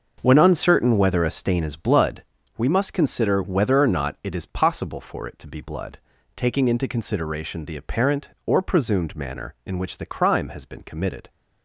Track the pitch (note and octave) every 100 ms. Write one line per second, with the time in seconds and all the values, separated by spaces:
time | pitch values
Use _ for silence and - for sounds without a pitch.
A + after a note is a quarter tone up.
0 | _ - B2 C#3 F3+ F3 - E3+ B2 A2
1 | F#2+ F2 E2 - - F2 D#2+ D2+ A2+ C#3
2 | D#2 A#1 _ _ _ - B2 F#3 G3+ -
3 | D3 - G#2 G2 F#2 F#2+ G#2 C3+ C#3+ E2+
4 | C#2+ - G2+ E2+ - - D#3+ - E2+ D2
5 | - - A#1 - D2 D2+ D2+ D2 G1+ -
6 | _ _ _ - B2 C#3 B2+ A#2+ B2+ A#2+
7 | - F#2 D#2 D#2 D#2 E2+ D#2 D2+ - -
8 | C3+ C#3+ - _ - C#3+ - E3+ A#2+ G2
9 | D#2+ D2+ C2+ B1 A1+ - - F#2 F#2 -
10 | - - F#3 D3 D2 - - - - D#2
11 | F#2 A#1 - _ _ _